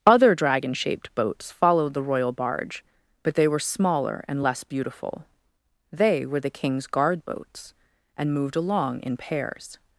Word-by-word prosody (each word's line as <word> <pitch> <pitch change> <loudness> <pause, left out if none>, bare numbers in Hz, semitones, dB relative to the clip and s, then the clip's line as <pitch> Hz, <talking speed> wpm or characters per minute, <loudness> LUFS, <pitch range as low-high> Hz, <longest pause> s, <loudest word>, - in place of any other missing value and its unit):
Other 235 +1 +10
dragon 135 -5 +1
shaped - - -4
boats - - -3
followed 165 -5 +4
the 140 - -2
royal 130 -2 0
barge, 125 0 -5 0.4
but 160 -1 -1
they 155 -2 +6
were 150 0 +1
smaller 170 -2 0
and 140 0 -3
less 130 -2 0
beautiful. 135 -2 -7 0.7
They 215 +1 +3
were 145 +1 -2
the 140 0 -3
king's 135 -2 -3
guard 155 +4 +1
boats, - - -11 0.4
and 145 0 -2
moved 140 +1 -2
along 165 -7 0
in 125 -1 -5
pairs. - - -6
145 Hz, 155 wpm, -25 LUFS, 135-165 Hz, 0.7 s, Other